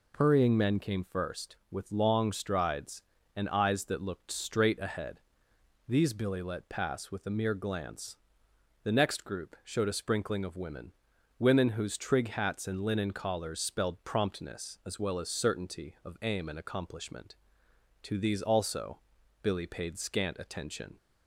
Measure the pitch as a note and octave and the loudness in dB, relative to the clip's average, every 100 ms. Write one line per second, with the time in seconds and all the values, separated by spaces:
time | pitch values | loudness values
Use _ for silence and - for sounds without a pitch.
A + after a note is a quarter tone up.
0 | _ - D3 D3 B2 A2+ G2+ G2+ - G2 | _ 2 6 8 8 6 4 2 0 -4
1 | F2+ F#2 D#2+ - - - _ F#2+ - G#2 | -2 -2 -2 -6 -12 -16 _ -8 -4 2
2 | G#2+ A2 A2 - - F#2+ E2+ D2 C#2+ - | 4 4 2 -2 0 2 2 -2 -8 -16
3 | _ _ _ G2+ G2+ G2+ G2+ G2+ - F2 | _ _ _ -6 0 2 4 2 -2 -4
4 | F#2+ F2 - - - A2+ A2 A2 G2 - | -4 -8 -10 -8 -4 4 4 2 -6 -6
5 | C#2 - _ _ _ _ _ _ - B2+ | -8 -12 _ _ _ _ _ _ 0 2
6 | D#3+ G#2+ G#2+ F#2 F2+ F2+ - - F2 C#2 | 4 0 -2 -2 -4 -8 -8 -4 -4 -4
7 | - F#2+ - G#2 A2 G2+ G2+ F#2 B1+ A1 | -8 -8 -2 0 0 0 -2 -4 -6 -10
8 | - - _ _ _ _ _ _ A2 A#2 | -14 -16 _ _ _ _ _ _ 0 4
9 | D3+ - - F#2+ D#2 - - - G2+ G2 | 2 0 -6 -8 -8 -16 -6 0 0 -2
10 | - G#2+ G2 G2+ F#2 F2+ F2 C#2 A#1 _ | 0 0 0 -2 -2 -6 -8 -8 -14 _
11 | _ _ _ _ A#2+ C3+ B2+ A2 G#2+ - | _ _ _ _ 8 8 6 2 -2 -4
12 | - C3 A#2 A#2 G2+ E2+ - F#2+ G#2 A2 | 2 2 2 -2 -2 -2 -6 -2 0 0
13 | G2+ - G2 F2+ E2 D#2+ - - F#2 E2+ | 0 -2 -4 -4 -6 -6 -4 0 -2 -2
14 | - A2+ G2+ - D#2 - - - F#2+ F#2 | -2 0 0 -2 -12 -10 -14 -12 -12 -4
15 | G2+ F2+ E2 - A#2 E2+ F2 - D2+ - | -4 -2 -4 0 0 0 -6 -10 -12 -14
16 | - F2 A2+ G2+ D#2+ D2+ - G2 F2 - | -18 -6 -4 -2 -4 -8 -8 -8 -8 -12
17 | - - - - _ _ _ _ _ _ | -12 -14 -16 -20 _ _ _ _ _ _
18 | - G#2 G#2+ G2+ - A2 G2+ - G#1 - | -6 -2 0 0 4 4 4 -6 -8 -12
19 | _ _ _ _ G#2+ F2+ E2+ - E2+ D#2+ | _ _ _ _ -2 -2 -4 -6 -6 -6
20 | - G#2+ F#2 - - - D2+ - G#1+ - | -4 -2 -2 -4 -10 -10 -10 -10 -14 -16
21 | _ _ | _ _